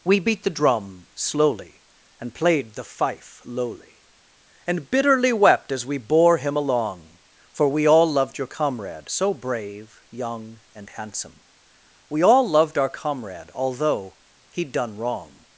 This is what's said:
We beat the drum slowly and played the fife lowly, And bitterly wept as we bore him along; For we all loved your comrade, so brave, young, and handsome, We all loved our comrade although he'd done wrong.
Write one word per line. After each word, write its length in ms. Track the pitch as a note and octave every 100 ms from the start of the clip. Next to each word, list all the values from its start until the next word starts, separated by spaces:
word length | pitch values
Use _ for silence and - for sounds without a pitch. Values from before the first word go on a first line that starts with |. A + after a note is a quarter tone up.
We 160 | F3+ G3+
beat 240 | F3+ A3
the 60 | F#3+
drum 580 | D3 D3 A#2 G2 F#2 F2
slowly 720 | - - D3 D3+ G#2 E2 _ _ _ _ _
and 140 | B2
played 400 | - E3+ D#3 A#2
the 80 | G#2+
fife 580 | A2+ - C#3+ G2+ - -
lowly, 600 | B2 B2 B2 G2+ - _ _ _ _ _ _ _
And 240 | - F3 C#3
bitterly 420 | C4 C#4+ C4 B3+
wept 400 | A3+ G3 B2+ -
as 140 | C3
we 120 | B2 C#3+
bore 380 | A2 D#3 E3+ E3
him 180 | C#3+
along; 640 | D3 C#3+ B2 G#2+ F2+ D#2 _ _ _ _
For 160 | - D3
we 180 | D3+
all 220 | D3+ D#3+ E3
loved 260 | C#3 C3 -
your 100 | C3
comrade, 600 | - D3 B2 F#2+ D#2+ D2
so 240 | - G3
brave, 680 | D3 B2+ A#2+ G2+ G2+ A2 - _
young, 500 | A#2+ A#2+ A2+ A2 A2+ _
and 140 | G#2+ G2+
handsome, 500 | - G#2+ - D#2+ - _ _ _ _ _ _ _
We 140 | D3+
all 260 | F3 C4 A#3
loved 300 | D3+ D#3+ D3
our 100 | C3+
comrade 640 | - D3+ C#3 G#2+ F2+ D#2+
although 640 | - C3 B2+ D3+ A#2+ F#2+ _ _ _ _
he'd 240 | - D#3
done 240 | C3+ A#2+ G#2
wrong. 500 | A#2+ A2+ D#2+ - _